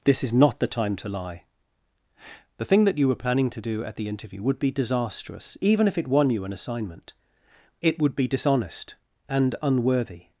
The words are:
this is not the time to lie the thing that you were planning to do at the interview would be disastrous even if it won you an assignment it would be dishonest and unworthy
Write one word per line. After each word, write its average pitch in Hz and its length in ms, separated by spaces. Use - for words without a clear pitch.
this 139 200
is 113 100
not 127 260
the 120 80
time 104 300
to - 120
lie 90 340
the 113 80
thing 208 200
that 180 120
you 139 100
were 131 80
planning 127 360
to 113 100
do 110 220
at 110 120
the 107 120
interview 101 340
would 123 180
be 135 120
disastrous 120 920
even 214 260
if 190 100
it 170 100
won 139 220
you 104 160
an 98 80
assignment 101 600
it 165 180
would 147 160
be 131 120
dishonest 127 680
and 135 340
unworthy 123 680